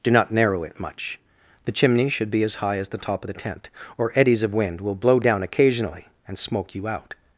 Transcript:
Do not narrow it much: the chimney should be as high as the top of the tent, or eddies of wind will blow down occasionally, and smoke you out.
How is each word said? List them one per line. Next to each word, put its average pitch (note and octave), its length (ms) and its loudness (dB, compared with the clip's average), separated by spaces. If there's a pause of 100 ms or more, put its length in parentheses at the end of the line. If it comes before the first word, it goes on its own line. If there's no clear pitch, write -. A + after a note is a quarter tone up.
Do A#2+ 80 2
not A#2 200 4
narrow G#2 320 2
it - 160 -14
much: - 400 -12 (460)
the A#2+ 60 -4
chimney B2 380 2
should A2 220 -4
be G#2+ 120 0
as G#2+ 120 -2
high G2+ 220 -4
as G2 120 -6
the - 80 -10
top G2 260 -6
of G2 60 -10
the G2 60 -10
tent, - 360 -10 (280)
or A#2 180 -2
eddies B2 280 6
of G#2 120 -2
wind F#2 260 -2
will G2+ 140 -4
blow B2 240 4
down A2 240 2
occasionally, A#2 640 0 (200)
and F#2+ 120 -10
smoke - 360 -4
you G2 120 -8
out. - 280 -10 (220)